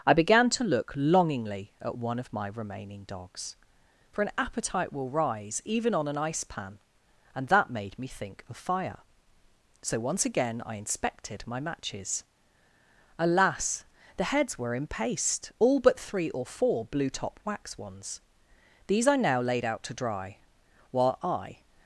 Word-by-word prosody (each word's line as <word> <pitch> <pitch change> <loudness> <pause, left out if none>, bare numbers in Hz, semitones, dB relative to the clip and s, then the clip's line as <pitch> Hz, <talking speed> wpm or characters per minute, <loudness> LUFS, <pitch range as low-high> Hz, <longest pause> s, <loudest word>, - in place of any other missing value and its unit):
I - - +10
began 220 +9 +8
to 250 - +3
look 190 -8 +1
longingly 140 - +3
at - - -5
one 120 0 -3
of 125 0 -8
my 105 -2 -4
remaining 100 -1 -10
dogs, 95 -2 -10 0.5
for 210 - 0
an 205 - -3
appetite 230 -8 -1
will 130 -2 -6
rise 110 -9 -1
even 235 +2 +1
on 155 -2 +1
an 145 0 -3
ice 155 +2 -1
pan, 105 -1 -11 0.6
and 130 0 -5
that 200 +8 +6
made 100 -4 -8
me 130 - -6
think 105 -6 -12
of 120 - -13
fire. 185 -1 -3 0.8
So - - -1
once 160 - +1
again 120 - -1
I 115 - -8
inspected 105 +1 -4
my 120 +2 -6
matches. 130 - -4 1.0
Alas! 175 +3 +3 0.3
the - - 0
heads 285 -2 +1
were 120 0 -3
in 140 +5 -4
paste, 215 +3 0
all 255 +6 +6
but 255 0 +6
three 185 -6 -3
or 125 -1 -5
four 250 - 0
blue 140 -2 -1
top - - -7
wax 210 -1 -6
ones. 95 0 -10 0.7
These 220 +7 +3
I 285 0 +8
now 130 - +4
laid 125 0 0
out 110 -2 -2
to - - -7
dry, 100 -6 -5 0.5
while 130 0 +2
I - - -5
130 Hz, 160 wpm, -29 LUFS, -, 1.0 s, I